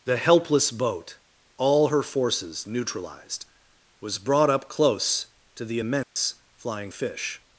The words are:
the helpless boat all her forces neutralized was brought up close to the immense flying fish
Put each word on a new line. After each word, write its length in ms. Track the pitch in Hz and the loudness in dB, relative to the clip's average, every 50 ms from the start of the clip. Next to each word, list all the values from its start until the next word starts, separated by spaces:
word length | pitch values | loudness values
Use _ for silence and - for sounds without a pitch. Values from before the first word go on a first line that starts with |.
| _ | _
the 120 | 127 127 | 0 -2
helpless 540 | 117 - 160 170 170 165 - 147 139 - - | 2 6 6 6 6 6 4 2 2 2 0
boat 460 | 120 110 127 117 98 85 - - - _ _ _ _ _ _ _ _ | -2 -2 -2 -2 -2 -4 -10 -14 -20 _ _ _ _ _ _ _ _
all 320 | - 127 139 143 147 151 | 0 2 4 4 4 4
her 140 | 143 147 143 | 4 2 0
forces 640 | 131 - - 139 127 120 107 - 95 85 80 - - | 0 0 -2 0 0 0 -2 -2 -6 -8 -10 -10 -10
neutralized 800 | 101 113 123 120 - - 104 90 80 73 71 - - - - - _ _ _ _ _ _ _ _ _ _ _ | -6 -4 -4 -4 -4 -6 -8 -10 -10 -14 -16 -12 -12 -10 -10 -10 _ _ _ _ _ _ _ _ _ _ _
was 180 | - 107 101 | -8 -8 -8
brought 320 | 98 98 127 139 147 151 143 | -6 -2 0 4 4 4 4
up 200 | 135 135 - - | 2 0 -2 -6
close 560 | - - 151 135 110 92 - - - - - _ _ _ _ _ _ | 0 2 4 4 4 2 0 -2 -2 -2 -4 _ _ _ _ _ _
to 100 | - 120 | -12 -8
the 140 | 110 113 117 | -4 -4 -4
immense 580 | 110 113 135 139 127 _ _ - - - - _ _ _ _ | -2 -2 -2 -2 -4 _ _ -4 -4 -4 -6 _ _ _ _
flying 360 | _ - 123 110 104 104 98 | _ -8 -6 -6 -6 -8 -10
fish 520 | - - 135 107 80 - - - - - _ _ _ | -6 -6 -6 -6 -6 -8 -10 -10 -10 -12 _ _ _